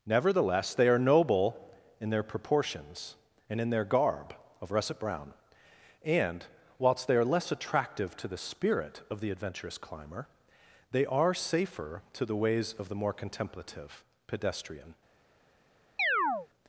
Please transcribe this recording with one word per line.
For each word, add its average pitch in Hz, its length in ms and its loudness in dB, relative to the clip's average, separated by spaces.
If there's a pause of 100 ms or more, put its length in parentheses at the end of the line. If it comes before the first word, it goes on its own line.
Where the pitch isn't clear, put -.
Nevertheless, 117 680 2
they 123 160 6
are 123 100 6
noble 127 680 4 (300)
in 107 100 -4
their 107 140 2
proportions, - 920 -4 (340)
and 110 120 -2
in 117 80 -2
their 113 160 2
garb 127 480 2 (260)
of 95 120 -8
russet 104 280 0
brown; 78 360 -6 (680)
and, 107 440 0 (320)
whilst 127 280 4
they 131 80 6
are 117 100 6
less 165 260 0
attractive 120 640 -2
to - 120 -10
the 92 100 -6
spirit 113 640 -2 (100)
of 104 100 -6
the 107 80 -2
adventurous 90 480 -6
climber, 80 500 -12 (640)
they 131 140 2
are 156 300 2
safer 95 680 -4 (120)
to - 120 -2
the 107 100 -2
ways 110 440 2
of 95 100 -8
the 101 60 -6
more 101 180 -2
contemplative - 880 -10 (220)
pedestrian. 85 680 -6 (1700)